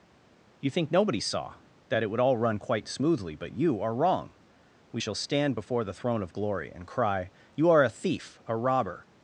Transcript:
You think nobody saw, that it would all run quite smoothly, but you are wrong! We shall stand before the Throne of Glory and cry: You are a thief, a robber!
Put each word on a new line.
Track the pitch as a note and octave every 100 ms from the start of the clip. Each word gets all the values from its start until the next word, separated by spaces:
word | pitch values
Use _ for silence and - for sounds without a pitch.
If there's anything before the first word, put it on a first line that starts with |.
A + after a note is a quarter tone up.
| _ - - - - -
You | C#3
think | F3+ D#3
nobody | F3 G#3 A2
saw, | - F#2 C2 - - - _
that | A2+
it | A2
would | A2+
all | B2+ A#2+
run | A#2 G#2
quite | - A2 -
smoothly, | - C#3+ D#3 F2
but | D2+ F2
you | G2 E3 G#2+
are | A2
wrong! | A#2 F3 B2+ C2+ - - _ _ _ _
We | A#2+
shall | A2
stand | G2+ - C#3+ C#3+
before | A2 - A#2+
the | G2+
Throne | F#2+ B2 A2+
of | F2+
Glory | - G#2 F#2+ C2
and | E2 F2+
cry: | - A2 G2 F2+ - -
You | - E3
are | D#3+
a | B2
thief, | - F#3+ B2+ - - -
a |
robber! | A2+ B2 B2+ G2+ D2+ - -